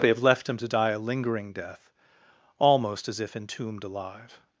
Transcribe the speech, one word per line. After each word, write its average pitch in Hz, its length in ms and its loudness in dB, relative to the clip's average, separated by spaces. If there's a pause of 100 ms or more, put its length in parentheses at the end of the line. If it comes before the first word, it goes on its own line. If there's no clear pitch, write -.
They 127 60 6
have 117 160 4
left 131 260 4
him 123 80 -4
to 120 100 -6
die 110 220 2
a 107 100 -2
lingering 113 540 -4
death, 92 360 -12 (680)
almost 127 500 4
as 104 120 -6
if 107 160 -6
entombed 107 480 -8
alive. 98 580 -12 (180)